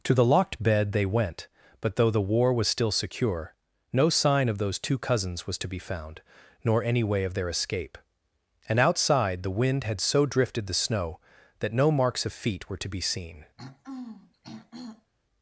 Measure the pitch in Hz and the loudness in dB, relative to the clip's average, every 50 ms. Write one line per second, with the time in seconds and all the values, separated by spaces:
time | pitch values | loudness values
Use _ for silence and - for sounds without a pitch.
0 | _ - 135 120 120 120 139 175 190 - - - 98 110 107 107 107 104 101 104 | _ 2 4 4 6 6 4 4 2 0 -6 0 2 4 4 4 2 2 0 0
1 | 101 95 98 117 113 87 78 - - _ _ _ _ - _ _ - 110 - - | 0 2 2 0 0 -2 -4 -10 -16 _ _ _ _ -20 _ _ -4 -2 2 2
2 | 117 113 104 110 98 95 107 117 123 127 127 117 104 - - - 120 107 - - | 2 4 4 2 2 2 2 4 4 4 2 2 0 0 0 0 0 0 0 -2
3 | - - - - 127 110 90 82 78 - _ _ _ _ _ _ _ _ - 127 | -4 -6 -4 -2 0 0 0 -2 -6 -8 _ _ _ _ _ _ _ _ 0 2
4 | 143 165 156 - - 147 139 139 131 117 104 101 104 98 98 - - - 139 123 | 2 2 2 2 2 4 4 4 2 0 0 0 -2 -2 -2 -4 -2 -2 -2 -2
5 | - - 127 110 95 92 87 85 - - 90 - - 90 92 90 - - 95 82 | 0 -2 0 0 0 -4 -6 -6 -6 -8 -6 -6 -6 -6 -8 -8 -6 -8 -8 -8
6 | 78 78 80 - _ _ - - - - _ _ _ 120 110 113 104 117 120 123 | -8 -12 -14 -16 _ _ -20 -20 -20 -20 _ _ _ 2 2 4 2 2 2 2
7 | 113 101 104 98 95 92 92 101 90 87 82 - - - 107 92 82 - - - | 2 2 2 0 0 0 -2 -2 -2 -2 -2 -4 -4 -4 -4 -6 -6 -8 -14 -20
8 | _ _ _ _ _ _ _ _ _ _ _ _ _ - 110 117 127 160 170 - | _ _ _ _ _ _ _ _ _ _ _ _ _ 0 2 4 4 4 2 0
9 | - - 151 135 110 98 92 90 92 98 95 104 127 131 135 139 - 107 107 92 | 2 2 2 2 2 0 -2 -4 -4 -4 -2 0 0 0 0 0 -2 -4 -4 -2
10 | - - - 143 147 135 - 131 127 - - 120 104 98 90 - - - 117 101 | -2 2 2 2 2 4 2 2 2 2 0 -6 -4 -4 -4 -4 -2 0 -2 -2
11 | 87 82 80 - _ _ _ - - _ _ _ - 104 113 123 139 156 156 139 | -2 -4 -8 -12 _ _ _ -20 -20 _ _ _ -4 -2 2 2 4 4 4 4
12 | 127 123 - - - 110 - - - 120 95 85 - - 98 - - 98 92 90 | 2 2 0 -2 -4 -4 -6 -2 -2 -2 -2 -2 -6 -10 -8 -8 -6 -6 -6 -4
13 | 87 - - 98 87 82 87 76 78 _ _ - 123 135 135 _ _ 269 269 254 | -4 -4 -4 -6 -8 -12 -14 -18 -20 _ _ -16 -16 -16 -16 _ _ -14 -12 -12
14 | 247 226 208 190 180 _ _ _ _ - 226 220 220 _ - 240 254 226 220 _ | -12 -12 -14 -18 -20 _ _ _ _ -16 -16 -16 -18 _ -16 -14 -14 -14 -16 _
15 | _ _ _ _ _ _ _ _ | _ _ _ _ _ _ _ _